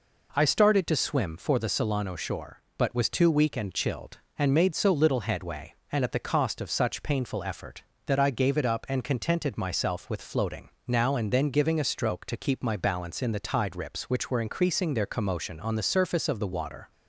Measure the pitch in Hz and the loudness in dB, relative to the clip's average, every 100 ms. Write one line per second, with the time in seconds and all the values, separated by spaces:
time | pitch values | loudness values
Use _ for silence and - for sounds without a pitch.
0 | _ _ _ - 151 - 208 202 170 156 | _ _ _ 0 0 4 6 6 2 0
1 | - 139 90 80 - 127 107 - 110 104 | 0 0 0 -4 0 0 0 -2 0 0
2 | 98 87 - 90 76 - _ - 120 123 | -2 -6 -4 -4 -6 -16 _ -2 0 0
3 | 117 - 170 147 151 127 101 - 117 78 | -2 2 4 4 2 0 -4 -2 -2 -4
4 | - - _ - 143 143 185 - 202 151 | -10 -18 _ 0 4 4 4 2 2 4
5 | 151 131 107 90 87 73 - _ _ 147 | 4 4 0 -2 -4 -8 -10 _ _ -2
6 | 127 - - 156 127 - - - 123 - | 0 -2 0 0 0 -2 -6 0 0 -2
7 | - 139 123 104 90 - 65 - _ _ | -2 -2 0 -4 -4 -8 -12 -16 _ _
8 | - 139 139 123 131 143 123 113 - 131 | 0 2 2 4 2 4 0 -2 -2 -4
9 | - 127 - 131 135 110 92 - 107 90 | 0 -2 0 0 0 -2 -4 0 -2 -2
10 | - 107 - 131 98 78 - _ - 120 | -4 -6 -2 0 0 -2 -14 _ -2 0
11 | 123 139 107 127 147 131 147 160 135 - | 2 0 2 2 2 2 2 2 -2 -2
12 | 117 90 - 117 - 131 123 104 101 90 | -2 -2 -6 -4 -2 0 0 0 0 -2
13 | 87 - 123 104 - 127 104 90 80 - | -6 -4 -2 -2 -2 0 0 -4 -8 -8
14 | - 127 - 123 110 - 180 - 170 120 | -2 -2 0 -2 -2 0 0 2 0 0
15 | 104 - 101 90 - 80 107 110 - 190 | 0 0 0 0 -4 -6 -2 -2 0 0
16 | 185 165 - 113 101 87 76 - - _ | 0 0 -2 -2 -2 -2 -4 -8 -16 _